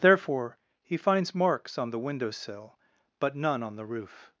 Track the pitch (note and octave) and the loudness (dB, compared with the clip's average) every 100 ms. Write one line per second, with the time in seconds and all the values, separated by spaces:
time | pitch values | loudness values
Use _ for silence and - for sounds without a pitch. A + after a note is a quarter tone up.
0 | F#3 F#3+ - C3+ A#2+ - _ _ _ E3+ | 8 6 4 -4 -4 -10 _ _ _ -2
1 | - F#3+ F3+ F3+ F3+ C3 - - A#2+ A#2 | 2 2 0 0 2 2 -4 -6 -4 -4
2 | C3+ C#3 A#2 G#2+ - G2+ A2 _ _ _ | -4 -4 -4 -6 -12 -14 -16 _ _ _
3 | _ _ C#3 C#3 D#3 C3 A2+ G#2+ A2 A#2 | _ _ -4 0 -2 -2 -4 -8 -8 -8
4 | G2 - - _ | -8 -16 -20 _